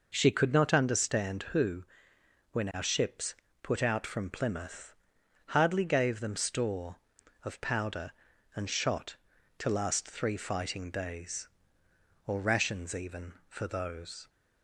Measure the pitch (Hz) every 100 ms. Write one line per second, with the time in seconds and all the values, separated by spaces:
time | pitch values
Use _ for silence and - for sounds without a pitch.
0 | _ - 143 - 127 151 151 151 127 117
1 | - 117 98 98 - 165 110 90 - -
2 | _ _ _ _ _ 117 101 92 - -
3 | - - - - _ _ - 117 120 110
4 | - - 92 - 123 85 90 - - -
5 | _ _ _ _ - 147 165 190 175 143
6 | 127 110 110 104 - - 113 95 87 85
7 | _ _ - _ 107 - - 117 107 -
8 | - - _ _ _ - 101 - 139 87
9 | - - _ _ _ _ - 101 101 -
10 | - - 113 104 - 95 90 98 90 95
11 | 90 85 87 - - _ _ _ _ _
12 | _ _ - 101 101 113 - 98 87 95
13 | 90 87 87 - _ - 98 95 90 85
14 | 85 - - _ _ _